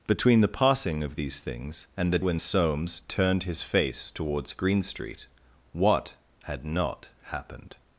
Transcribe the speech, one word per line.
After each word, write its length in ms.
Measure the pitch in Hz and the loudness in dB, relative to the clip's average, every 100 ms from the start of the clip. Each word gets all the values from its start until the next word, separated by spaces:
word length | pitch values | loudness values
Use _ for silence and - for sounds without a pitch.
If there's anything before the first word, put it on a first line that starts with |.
| - | 0
Between 340 | 104 123 117 | 2 6 6
the 60 | 107 | 4
passing 560 | - 131 135 92 78 | 4 2 4 0 -2
of 120 | 73 | -4
these 260 | 69 71 - | -4 -4 -4
things 460 | - 60 69 78 - | -6 -8 -10 -12 -14
and 160 | - 90 | -2 0
the 80 | 87 | 2
when 220 | 92 82 | 2 0
Soames 640 | - 98 82 73 85 - - | 2 2 2 0 -2 -6 -6
turned 360 | - 92 92 | 0 2 2
his 180 | 90 82 | 0 -4
face 480 | - 98 71 - - | 0 0 0 -4 -8
towards 420 | - 76 73 71 | -6 -2 -2 -4
Green 300 | - 92 101 | -2 0 2
Street, 440 | 92 - 55 57 - _ _ _ _ | -2 -6 -10 -12 -20 _ _ _ _
what 420 | 82 98 80 - - _ _ | 0 2 2 -2 -20 _ _
had 200 | - 69 | -10 -8
not 440 | 76 82 78 - - _ - | -4 -2 -2 -4 -18 _ -10
happened! 460 | 73 - - - - _ | -10 -10 -16 -18 -20 _